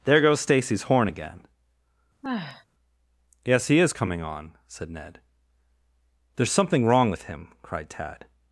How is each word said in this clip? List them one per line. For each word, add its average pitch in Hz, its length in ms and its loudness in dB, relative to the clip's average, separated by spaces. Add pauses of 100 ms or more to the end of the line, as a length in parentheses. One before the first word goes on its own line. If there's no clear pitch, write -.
"There 147 160 6
goes 147 200 4
Stacy's 123 480 0
horn 123 180 4
again." 80 400 -10 (2000)
"Yes, 123 240 0
he 147 120 4
is 175 140 2
coming 87 320 -4
on," 78 360 -12 (100)
said 80 220 -14
Ned. 80 320 -16 (1120)
"There's 123 160 0
something 165 340 2
wrong 120 280 4
with - 140 -10
him," 82 260 -14 (100)
cried 80 260 -10
Tad. - 380 -14 (260)